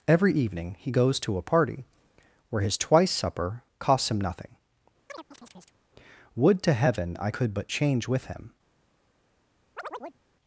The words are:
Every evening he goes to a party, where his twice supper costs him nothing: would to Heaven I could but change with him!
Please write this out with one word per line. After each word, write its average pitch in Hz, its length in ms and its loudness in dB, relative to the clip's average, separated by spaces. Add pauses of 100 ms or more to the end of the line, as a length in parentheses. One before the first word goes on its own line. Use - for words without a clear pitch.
Every 170 260 4
evening 98 460 -2
he 135 120 -8
goes 127 300 2
to 101 160 -2
a 87 60 -4
party, 135 420 0 (640)
where 107 140 -2
his 101 140 -2
twice 175 340 4
supper 90 520 -6 (140)
costs - 320 0
him 110 100 0
nothing: - 380 -6 (1800)
would 185 280 4
to 165 100 4
Heaven 107 460 0
I 104 120 -2
could 110 240 -2
but 98 160 -6
change 135 400 0
with 131 160 -2
him! - 280 -14 (1900)